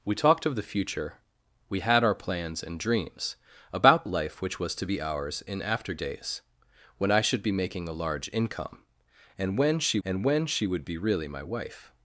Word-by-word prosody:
"We 105 - -1
talked 160 +4 +5
of 150 - -1
the 105 - -3
future, 100 -1 -4 0.5
we 95 - -2
had 120 +2 +6
our 105 -4 +5
plans 85 -3 -5
and 85 0 -8
dreams 110 -4 -1 0.4
about - - +8
life - - -3
which - - -3
was - - -2
to - - -4
be 100 +1 -2
ours 75 -2 -4
in - - -7
after - - -2
days, - - -5 0.6
when 100 +1 +2
I 105 +1 +6
should 110 -1 +2
be 105 - +1
making 90 -2 -3
a 80 0 -7
large 75 -4 -3
income, 115 0 -4 0.5
and 95 +3 -2
when 155 +3 +4
she 150 -9 +3
and 95 +3 -3
when 150 +3 +3
she 150 -9 +1
would 90 -3 -2
be 85 -2 -6
really 85 -5 -1
my 70 0 -9
wife. - - -8
100 Hz, 200 wpm, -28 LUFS, 85-115 Hz, 0.6 s, about